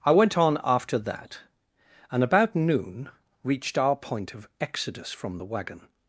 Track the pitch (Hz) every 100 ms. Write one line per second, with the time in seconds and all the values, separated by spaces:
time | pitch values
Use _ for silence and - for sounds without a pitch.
0 | 147 170 220 175 160 147 - 123 - 123
1 | 107 - - - - _ _ _ _ _
2 | _ 123 123 196 220 170 160 139 92 101
3 | 143 _ _ _ 127 135 - 151 135 139
4 | - 113 95 110 - _ 147 - - -
5 | - - 101 90 92 110 92 85 - _